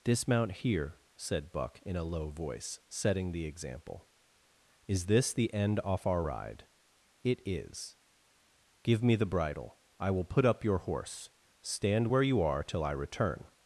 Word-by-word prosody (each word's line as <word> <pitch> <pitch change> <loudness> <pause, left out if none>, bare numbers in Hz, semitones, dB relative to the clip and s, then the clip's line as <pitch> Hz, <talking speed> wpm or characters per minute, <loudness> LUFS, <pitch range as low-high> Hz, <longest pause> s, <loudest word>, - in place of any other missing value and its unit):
"Dismount 120 -1 +3
here," - - -1 0.2
said - - -4
Buck - - -5
in 95 - -6
a 85 - -2
low 80 -2 -4
voice, 75 0 -7
setting 95 -3 0
the 85 -1 -4
example. 70 -4 -10 0.8
"Is 95 -3 0
this 110 +6 +5
the 115 -2 +1
end 105 0 +2
off 95 +1 -2
our 90 -3 +3
ride?" 75 -7 -6 0.6
"It 125 0 +1
is. 95 -3 -6 0.9
Give 115 -1 +4
me 120 -2 +7
the 110 - +2
bridle. 80 -6 -3 0.2
I 95 +2 +1
will 90 -1 +1
put 130 +10 +4
up 115 -1 +4
your 100 -4 +3
horse. - - -6 0.3
Stand 110 +2 +2
where 130 +3 +5
you 135 -2 +4
are 75 -2 +1
till 80 -3 -3
I 70 - 0
return." 70 0 -2
95 Hz, 165 wpm, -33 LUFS, 80-115 Hz, 0.9 s, me